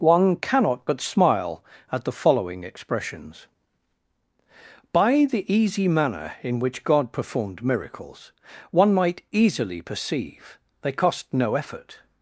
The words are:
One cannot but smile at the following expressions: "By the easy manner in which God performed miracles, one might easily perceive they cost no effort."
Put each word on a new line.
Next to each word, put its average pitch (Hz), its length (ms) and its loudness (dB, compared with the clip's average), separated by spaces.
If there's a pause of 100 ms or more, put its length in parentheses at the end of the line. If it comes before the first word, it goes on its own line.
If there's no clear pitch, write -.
One 175 340 4
cannot 160 500 0
but 139 140 -2
smile 101 640 0 (280)
at 127 140 -6
the 131 60 -2
following 92 520 0
expressions: - 840 -10 (1500)
"By 254 340 4
the 240 220 -2
easy 196 400 2
manner 127 540 0
in 123 160 -4
which 127 260 -4
God 147 300 0
performed 104 500 -6
miracles, 107 720 -6 (380)
one 196 240 4
might 180 360 0
easily 131 520 0
perceive - 800 -8 (220)
they 139 100 -4
cost - 420 -2
no 123 220 0
effort." - 420 -10 (240)